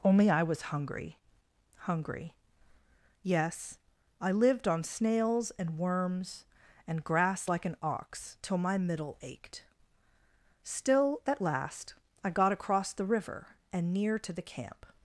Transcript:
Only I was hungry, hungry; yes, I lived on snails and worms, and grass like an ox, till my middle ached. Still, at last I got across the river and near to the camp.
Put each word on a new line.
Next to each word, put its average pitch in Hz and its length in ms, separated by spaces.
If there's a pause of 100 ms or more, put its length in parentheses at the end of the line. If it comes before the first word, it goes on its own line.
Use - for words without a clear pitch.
Only 196 280
I 156 100
was 165 220
hungry, - 560 (640)
hungry; 165 520 (880)
yes, 170 560 (420)
I 190 120
lived 240 360
on 165 160
snails 226 760
and 165 180
worms, 185 680 (420)
and 160 160
grass 180 480
like 175 160
an 170 180
ox, - 580
till 185 180
my 185 200
middle 160 440
ached. - 420 (960)
Still, 277 640
at - 140
last 151 540 (280)
I 196 60
got 190 240
across 196 400
the 196 140
river - 500 (160)
and 175 220
near 208 240
to - 160
the 180 80
camp. - 420 (200)